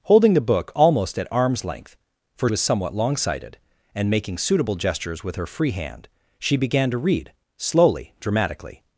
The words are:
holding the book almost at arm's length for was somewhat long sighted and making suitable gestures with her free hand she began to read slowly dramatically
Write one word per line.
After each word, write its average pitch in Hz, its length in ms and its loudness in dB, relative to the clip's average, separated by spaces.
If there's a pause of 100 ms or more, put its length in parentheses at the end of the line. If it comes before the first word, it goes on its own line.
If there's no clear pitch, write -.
holding 214 300 6
the 156 80 4
book 110 340 0
almost 147 440 2
at 92 120 -6
arm's 127 340 0
length 76 320 -10 (380)
for 123 140 0
was 110 140 0
somewhat 92 340 -2
long 120 220 -2
sighted 65 420 -6 (360)
and 101 160 0
making 104 280 0
suitable 131 380 0
gestures 87 480 -4
with 90 120 -6
her 90 100 -4
free 151 260 -4
hand 76 360 -10 (300)
she - 180 -2
began 131 340 0
to 123 80 -4
read 131 340 -2 (260)
slowly 123 600 2
dramatically 98 640 -4 (140)